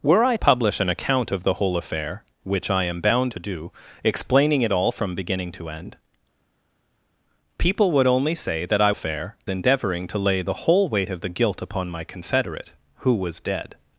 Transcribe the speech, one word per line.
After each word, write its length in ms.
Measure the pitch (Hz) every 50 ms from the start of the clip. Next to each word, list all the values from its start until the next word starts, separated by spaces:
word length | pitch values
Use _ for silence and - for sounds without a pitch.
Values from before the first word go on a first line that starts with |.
| -
"Were 200 | 143 170 214 233
I 120 | 262 240
publish 460 | 208 - 151 131 123 120 104 - -
an 80 | 98 90
account 420 | 87 - - - 135 131 117 -
of 140 | 101 90 90
the 80 | 98 90
whole 240 | - 101 95 90
affair, 480 | 87 - - 87 78 76 76 90 113 _ _ _ _ _
which 260 | 95 98 92 - -
I 140 | 98 92 90
am 160 | 87 87 87
bound 340 | 82 107 113 123 127 127
to 80 | - 90
do, 320 | 85 104 95 80 80 87 _ - - - - -
explaining 600 | - 113 - - - - 127 135 143 151 151 139
it 100 | 120 107
all 180 | 98 90 92 117
from 240 | - - 110 95 90
beginning 380 | 92 90 92 95 92 90 90
to 160 | - - 82 80
end, 280 | 78 80 - - - _ _ _ _ _ _ _ _ _ _ _ _ _ _ _ _ _ _ _ _ _ _ _ _ _ _ _ _ _ _ _ _
people 360 | - - 185 185 - 208 185
would 140 | 156 139 127
only 280 | 127 127 127 139 151 170
say 320 | - - 95 82 82 87
that 160 | 92 107 101
I 80 | 104 104
affair 480 | 104 - - 82 78 76 78 101 - _ _ -
endeavoring 580 | 95 92 90 127 139 131 - 98 90 87 90 87
to 100 | - 101
lay 240 | 98 98 95 95
the 180 | 90 92 92 -
whole 280 | - - 170 196 202 151
weight 220 | 117 101 95 98
of 120 | 95 87
the 60 | - 92
guilt 320 | 90 - 120 107 98 -
upon 300 | 98 - - 98 90 90
my 140 | 87 82 82
confederate 680 | - - 87 82 - - 131 123 92 78 - - - - _ _ _ _ _
who 160 | - 131 123
was 260 | 98 92 87 82 -
dead. 340 | _ 101 95 85 - - - _ _ _ _